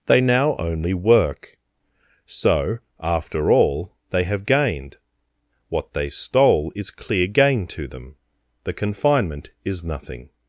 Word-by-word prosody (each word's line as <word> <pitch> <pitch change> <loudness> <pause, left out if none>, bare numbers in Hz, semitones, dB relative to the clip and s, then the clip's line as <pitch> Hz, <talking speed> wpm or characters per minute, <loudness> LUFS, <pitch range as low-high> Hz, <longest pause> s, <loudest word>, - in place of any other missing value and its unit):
They - - +6
now 130 +4 +3
only 85 +2 -3
work; 105 +6 +2 0.7
so, 115 +1 0 0.2
after 80 -2 -1
all, - - +2 0.2
they 90 - +1
have 100 +2 -4
gained; 125 - +1 0.7
what - - -4
they 70 - -3
stole 80 - +2
is 100 -1 -6
clear 90 -4 -1
gain 130 -2 +3
to 75 - -7
them; 65 0 -14 0.5
the - - -3
confinement 105 - -1 0.2
is 95 -3 -4
nothing. 65 -6 -9
90 Hz, 125 wpm, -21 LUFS, 80-120 Hz, 0.7 s, They